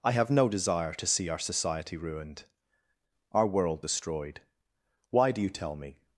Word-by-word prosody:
I 120 - +3
have 115 +1 +2
no 135 -3 +6
desire 85 -5 -1
to - - -7
see - - +3
our - - -3
society 80 +1 -2
ruined, 80 -2 -9 0.9
our 110 +1 +5
world 90 -6 0
destroyed. 75 -2 -3 0.7
Why 130 +2 +5
do 105 - -5
you 100 - +1
tell 75 -5 -7
me?" 70 -2 -14
85 Hz, 165 wpm, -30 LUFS, 80-110 Hz, 0.9 s, no